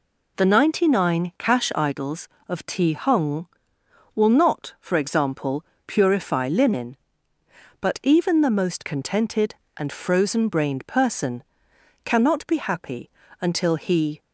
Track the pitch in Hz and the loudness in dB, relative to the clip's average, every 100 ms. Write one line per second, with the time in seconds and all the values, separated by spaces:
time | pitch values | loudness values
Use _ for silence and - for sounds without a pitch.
0 | _ _ _ - 190 208 302 - 339 233 | _ _ _ 0 4 6 4 2 2 4
1 | 175 170 175 _ - 247 - - 151 139 | 2 0 -2 _ 0 0 0 -2 -2 -2
2 | 139 160 - _ - 175 - - 170 151 | -6 -8 -12 _ -8 -8 -6 -2 0 0
3 | - 226 151 147 170 _ _ _ _ _ | 0 0 0 -4 -8 _ _ _ _ _
4 | _ - 214 247 339 - - - - 170 | _ 0 4 4 2 0 -12 -20 -2 -2
5 | 147 165 139 135 139 139 _ _ - - | 0 0 0 -2 -4 -4 _ _ -4 2
6 | 196 196 - 135 131 180 269 135 120 131 | 2 2 -2 -2 0 0 0 0 -6 -16
7 | _ _ _ _ _ - - _ 190 - | _ _ _ _ _ -20 -20 _ -4 -2
8 | 262 320 370 320 285 202 185 - - 143 | 4 4 4 2 4 2 -2 -4 -6 -6
9 | - 202 226 220 214 - _ - 143 - | -2 -2 -2 -2 -2 -4 _ -10 -8 -8
10 | - 180 202 226 220 170 147 135 - 254 | 0 0 2 0 0 0 0 -4 -2 0
11 | 254 - 135 120 _ _ _ _ _ _ | 0 -2 -6 -6 _ _ _ _ _ _
12 | - 233 247 320 - 311 - 170 - 120 | -2 2 2 0 -2 -6 -4 -6 -6 -12
13 | - _ _ - 175 170 170 160 - 170 | -12 _ _ -6 -4 0 0 -2 0 0
14 | 156 151 _ | 0 -6 _